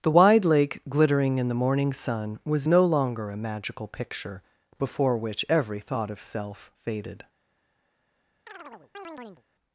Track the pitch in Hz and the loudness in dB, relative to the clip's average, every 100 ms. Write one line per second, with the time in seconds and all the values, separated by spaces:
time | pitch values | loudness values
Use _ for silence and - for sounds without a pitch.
0 | 165 156 190 220 185 151 143 - - 143 | 6 8 8 6 6 4 2 -2 -4 2
1 | 156 143 135 131 123 120 127 139 139 131 | 4 4 2 0 0 0 0 2 0 -2
2 | - 113 107 107 151 151 143 175 180 151 | -4 -4 -6 -8 -4 -2 4 4 4 2
3 | 131 117 104 104 113 107 - - 107 - | 0 -4 -8 -6 -6 -6 -10 -10 -12 -10
4 | 120 - 101 95 _ _ _ _ 135 - | -10 -10 -12 -12 _ _ _ _ -6 0
5 | 135 117 113 104 - 160 110 104 - 127 | 0 0 -4 -6 0 0 0 -8 -6 -6
6 | 107 104 - 110 104 101 - _ - 107 | -6 -8 -10 -10 -10 -14 -20 _ -8 -6
7 | 98 98 - _ _ _ _ _ _ _ | -8 -14 -20 _ _ _ _ _ _ _
8 | _ _ _ _ - 392 294 220 139 403 | _ _ _ _ -20 -20 -20 -20 _ -18
9 | 359 302 233 165 _ _ _ | -16 -16 -16 -20 _ _ _